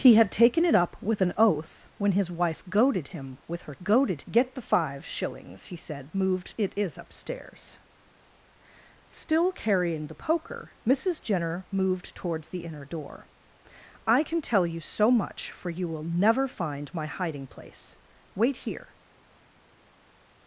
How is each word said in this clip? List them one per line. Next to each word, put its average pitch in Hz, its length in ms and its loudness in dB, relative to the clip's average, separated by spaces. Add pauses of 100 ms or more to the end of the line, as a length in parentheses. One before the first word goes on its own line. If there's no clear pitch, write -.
He 247 140 10
had 214 160 6
taken 247 340 4
it 330 80 4
up 175 260 2
with 214 220 -2
an 180 160 2
oath 170 500 0 (120)
when 196 140 2
his 180 180 0
wife 170 360 -2
goaded 202 420 2
him 135 280 -8 (100)
with 170 160 -6
her 143 180 -10
goaded. 208 480 2
"Get 240 240 2
the 247 80 -8
five, 147 420 0
shillings," - 600 -8
he 175 100 -8
said, 143 380 -10
moved. 190 460 0
"It 196 180 -2
is 196 220 -2
upstairs." - 800 -12 (1300)
Still 339 440 0
carrying 170 540 0
the - 140 -12
poker, - 500 -2 (120)
Missus 302 380 0
Jenner 170 480 -2
moved 190 440 -2
towards 165 360 -4
the 180 160 -6
inner 151 180 -8
door. 151 440 -10 (800)
"I 247 160 4
can 320 220 -2
tell 190 240 2
you 165 140 -4
so 220 320 2
much, - 400 0
for - 180 -8
you 170 160 -4
will 160 160 -4
never 202 460 2
find 147 440 -6
my 156 140 -4
hiding 147 400 -6
place. - 520 -16 (360)
Wait 240 220 2 (100)
here." - 300 -8 (1500)